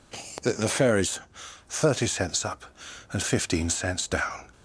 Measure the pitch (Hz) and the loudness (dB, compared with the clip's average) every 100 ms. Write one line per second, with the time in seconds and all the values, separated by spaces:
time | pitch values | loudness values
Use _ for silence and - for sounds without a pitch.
0 | _ - - - 127 104 107 - 131 104 | _ -14 -12 -2 -2 2 0 4 4 6
1 | 92 - - - - - - - 151 127 | 2 -2 -10 -18 -18 -18 -10 2 2 4
2 | 110 - 92 - - - - - - - | 0 0 0 0 -4 -8 -14 -18 -16 -16
3 | - 107 - 117 - 85 82 - 92 92 | -6 -4 0 0 2 0 2 0 -2 -2
4 | - 76 - - - - | -2 -2 -2 -6 -16 -20